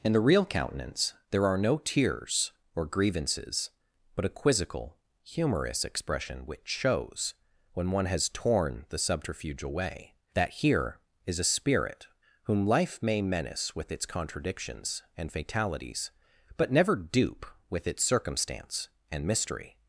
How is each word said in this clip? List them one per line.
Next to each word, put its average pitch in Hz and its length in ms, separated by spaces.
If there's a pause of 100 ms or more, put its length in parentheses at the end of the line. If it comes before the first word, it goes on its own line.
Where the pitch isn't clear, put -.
In 110 100
the 110 60
real 180 280
countenance - 640 (160)
there 98 160
are 95 140
no 110 180
tears - 760 (220)
or 82 100
grievances, 85 840 (460)
but 92 100
a - 100
quizzical, 90 640 (260)
humorous 82 600
expression 65 640
which 76 200
shows, - 680 (380)
when 90 180
one 95 160
has 90 220
torn 78 600
the - 80
subterfuge 78 640
away, 78 540 (180)
that 92 200
here 98 460 (280)
is 87 100
a 90 140
spirit - 560 (380)
whom 101 200
life 135 380
may 110 180
menace 90 540
with 78 160
its - 160
contradictions - 960 (120)
and 80 160
fatalities, 76 840 (440)
but - 160
never 180 240
dupe 98 500 (240)
with 87 160
its - 160
circumstance - 840 (240)
and 76 160
mystery. 69 480 (120)